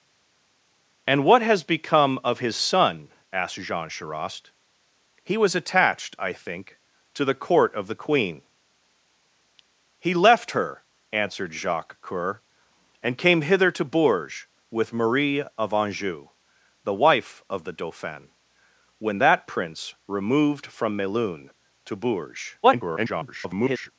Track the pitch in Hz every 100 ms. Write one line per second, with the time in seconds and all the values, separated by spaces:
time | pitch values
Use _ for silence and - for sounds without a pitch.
0 | _ _ _ _ _ _ _ _ _ _
1 | - 139 139 247 226 202 151 160 - 156
2 | 139 131 120 117 123 - - 185 135 82
3 | 73 _ _ 92 87 - 90 90 80 -
4 | 80 78 87 - _ _ _ _ _ _
5 | _ _ - 214 202 175 - 185 143 92
6 | - - 92 - - 87 98 - _ _
7 | _ - 135 131 - 170 113 107 98 110
8 | - 147 98 80 _ _ _ _ _ _
9 | _ _ _ _ _ _ _ _ _ _
10 | 160 170 208 240 - 127 85 67 _ _
11 | _ 107 101 - 90 80 95 82 - -
12 | - 92 87 107 _ _ _ _ _ _
13 | 117 127 175 170 147 190 185 - 147 160
14 | 147 95 69 - - _ _ 113 110 117
15 | 113 131 143 143 139 - 107 107 104 92
16 | 98 78 71 _ _ _ _ _ 110 101
17 | 147 135 - - _ 98 85 82 85 -
18 | 87 73 - _ _ _ _ _ _ _
19 | 110 101 143 175 - - 85 78 - -
20 | - 101 101 143 147 143 - - 113 101
21 | 98 110 110 78 69 _ _ _ - 104
22 | 123 98 65 - - - 196 143 90 80
23 | 113 90 76 - 90 90 131 123 -